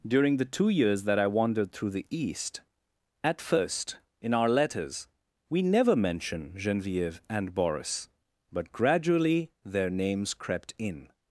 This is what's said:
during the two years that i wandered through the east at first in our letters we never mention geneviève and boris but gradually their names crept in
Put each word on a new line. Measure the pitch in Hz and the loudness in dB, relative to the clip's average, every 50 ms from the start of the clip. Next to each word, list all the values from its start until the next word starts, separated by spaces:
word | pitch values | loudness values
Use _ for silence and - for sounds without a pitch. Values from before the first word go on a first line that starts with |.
| - | -2
during | 113 120 135 139 143 143 | 2 4 4 4 4 2
the | 131 131 | 0 -2
two | 131 - - 196 220 | -4 0 0 2 2
years | 208 160 117 104 101 98 101 | 4 4 4 4 2 2 0
that | 104 101 101 | 0 2 2
i | 101 | 2
wandered | 101 101 110 113 113 110 110 101 92 | 2 2 2 2 2 2 0 -2 -2
through | - - 110 104 | -4 -4 -4 -4
the | 95 95 - _ | -4 -4 -6 _
east | - 165 143 92 - - - - - - _ _ _ _ _ _ _ _ _ _ _ _ - | -4 -4 -4 -4 -4 -6 -8 -10 -10 -12 _ _ _ _ _ _ _ _ _ _ _ _ -2
at | 151 165 - | -2 -2 -2
first | - - 175 101 90 - - - - - - - _ _ _ _ | -2 0 2 2 2 0 -4 -8 -8 -10 -12 -14 _ _ _ _
in | - 117 120 | -2 0 2
our | 117 117 117 | 2 4 4
letters | 120 139 147 151 - 101 80 67 67 - - _ _ _ _ _ _ _ _ | 4 2 2 0 -2 -6 -6 -6 -8 -12 -14 _ _ _ _ _ _ _ _
we | _ 151 180 | _ -2 0
never | 185 180 190 233 254 240 202 | 2 4 4 4 6 4 4
mention | 123 98 90 85 85 - - - 82 73 69 85 | 4 4 2 0 -2 -4 -6 -6 -6 -8 -10 -10
geneviève | 98 101 104 101 101 95 98 90 90 87 85 82 - _ - | -4 -2 0 0 0 -2 -2 0 0 0 -2 -4 -8 _ -6
and | 110 107 98 92 90 | -4 -4 -4 -2 0
boris | 95 90 82 78 69 - - - - - _ _ _ _ _ _ _ _ _ | 0 0 0 0 -2 -4 -6 -8 -8 -8 _ _ _ _ _ _ _ _ _
but | - 90 82 - | -6 -6 -6 -6
gradually | - - 110 135 160 175 156 170 170 165 160 160 165 165 165 - _ _ _ | -2 0 2 4 2 2 2 2 2 2 2 2 0 0 -2 -6 _ _ _
their | 101 95 98 95 90 | -4 -2 0 0 0
names | 92 95 95 98 98 98 101 - - | 0 0 0 0 0 -2 -2 -4 -6
crept | _ - - 92 87 - - - - | _ -4 -4 -4 -4 -6 -12 -12 -8
in | 113 104 85 71 65 - _ _ _ _ | -8 -8 -8 -8 -14 -20 _ _ _ _